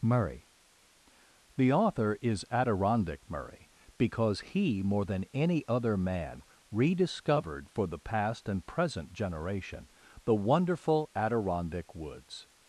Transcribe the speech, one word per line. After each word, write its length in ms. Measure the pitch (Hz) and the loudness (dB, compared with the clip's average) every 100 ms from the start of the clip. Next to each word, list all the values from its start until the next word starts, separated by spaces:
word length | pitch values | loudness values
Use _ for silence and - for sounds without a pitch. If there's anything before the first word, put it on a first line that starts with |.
Murray 440 | 117 123 92 64 - _ _ _ _ _ - - - _ _ - | 4 2 0 -4 -18 _ _ _ _ _ -20 -20 -20 _ _ 2
The 140 | 127 | 4
author 460 | 147 220 - 107 104 | 6 2 2 0 0
is 200 | 117 104 - | 0 -2 -2
"Adirondack 800 | 120 123 98 98 117 85 73 - | 0 2 2 4 2 0 -4 -8
Murray" 400 | 76 64 - - _ - _ | -8 -8 -16 -20 _ -20 _
because 400 | 120 - 110 98 | 0 2 0 0
he, 420 | - 190 196 98 | -2 0 0 0
more 240 | 98 101 | 2 0
than 200 | 101 95 98 | 0 -2 -4
any 320 | 135 165 165 - | -2 0 0 0
other 280 | 123 117 | 0 2
man, 480 | 101 90 92 80 - - - _ | 0 0 -2 -4 -10 -18 -20 _
rediscovered 1000 | 104 147 185 180 - - 147 82 71 71 | 0 2 2 0 -2 0 0 0 -10 -6
for 160 | - | -2
the 140 | 92 82 | -2 -4
past 500 | - 110 104 113 - | -4 -2 -2 -4 -4
and 160 | 98 | -4
present 480 | - - 170 - 71 | -4 -4 -2 -4 -10
generation 760 | 90 98 80 87 101 - - - - - - | -6 -4 -4 -4 -4 -6 -14 -16 -20 -20 -8
the 80 | - | 0
wonderful 760 | 110 101 156 180 175 - 156 151 101 | 2 4 4 2 0 2 0 0 -2
Adirondack 760 | 110 117 98 87 85 85 - | 0 0 0 -2 -2 -6 -8
Woods. 540 | 82 76 64 - - - _ | -10 -10 -12 -16 -20 -20 _